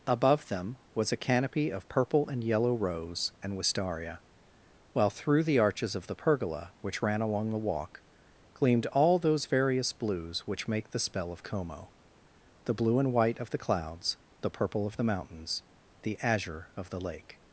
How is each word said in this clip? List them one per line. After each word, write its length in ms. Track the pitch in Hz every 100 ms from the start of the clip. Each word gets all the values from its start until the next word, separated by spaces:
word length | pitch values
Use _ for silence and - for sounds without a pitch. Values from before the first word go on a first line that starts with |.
| -
Above 400 | 120 135 147 -
them 300 | 95 92 131 _
was 160 | - 107
a 60 | 117
canopy 520 | - 127 131 - 151
of 180 | 95 -
purple 400 | - 127 151 147
and 160 | 131
yellow 300 | 113 110 120
rose 600 | 120 95 85 85 85 - -
and 100 | 98
wistaria; 680 | 98 90 - 92 82 82 82 _ _ - _ _ _ _
while 180 | 123 104
through 320 | - - 147
the 160 | 165 135
arches 340 | 104 - 110
of 140 | 98 -
the 80 |
pergola 580 | 95 - 139 98 78 87 -
which 220 | 101 -
ran 180 | 107 104
along 300 | 110 104 110
the 120 | 110
walk 380 | 107 78 76 - _ _ - _ -
gleamed 320 | - 135 120 113
all 320 | 139 160 180
those 260 | 160 156
various 480 | - 131 135 131 123
blues 540 | - 110 90 82 82 -
which 200 | 95 -
make 220 | 110 -
the 100 | 120
spell 320 | - 98 87
of 120 | 85
Como 480 | - 104 85 76 87 - _ _ _ _ _ _
the 80 | -
blue 240 | 110 113 120
and 160 | 135
white 260 | 120 113 120
of 120 | 120
the 80 | 135
clouds, 580 | - 95 78 85 - - _ _
the 80 | 101
purple 380 | - 98 110 104
of 100 | -
the 60 |
mountains, 580 | 113 98 - 80 80 - _ _ _ _
the 140 | 110 101
azure 500 | 123 110 92 80 - -
of 140 | 92
the 100 | 92
lake. 400 | 90 80 - - -